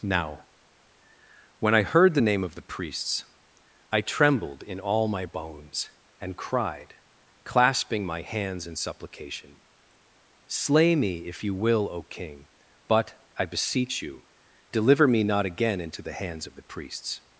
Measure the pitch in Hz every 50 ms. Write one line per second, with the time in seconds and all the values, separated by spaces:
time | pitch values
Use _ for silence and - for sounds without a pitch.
0 | - 98 95 87 82 76 76 71 - _ _ _ _ _ _ _ _ _ _ _
1 | _ _ _ _ _ _ - - - _ _ _ 110 107 113 110 101 - - 165
2 | 185 190 151 147 120 107 104 98 95 87 - - - - - - 90 78 71 -
3 | - - - - - _ _ _ _ _ _ _ _ _ _ _ _ _ - 107
4 | 107 - - - 147 147 143 113 87 73 69 67 - - 95 95 92 98 104 113
5 | 113 107 107 92 92 85 - 85 80 80 78 73 76 73 - - - - _ _
6 | _ _ _ _ - 90 90 - - - - 123 110 90 78 71 73 - - _
7 | _ _ _ _ _ _ _ _ _ - - 123 123 131 127 - - - 117 104
8 | 101 87 82 85 82 - 113 107 101 98 92 90 82 85 82 - - 87 - _
9 | 87 82 - - 76 71 - - - 71 73 _ _ _ _ _ _ _ _ _
10 | _ _ _ _ _ _ _ _ _ _ - - - - 143 156 165 170 170 156
11 | 120 95 87 82 85 87 87 - - 101 95 92 107 117 117 110 104 90 87 87
12 | 80 _ - - 90 78 73 71 71 _ _ _ _ _ _ _ _ - 113 110
13 | 110 - - _ _ _ _ - 95 85 - - - - - 127 127 123 - -
14 | - 73 67 - _ _ _ _ _ _ _ _ _ _ - 113 107 123 139 139
15 | 156 131 120 110 104 104 104 101 98 95 85 - 117 113 104 92 85 82 - -
16 | 82 80 78 - 101 90 82 80 78 - - - - - - 87 73 65 - -
17 | - - - - _ _ _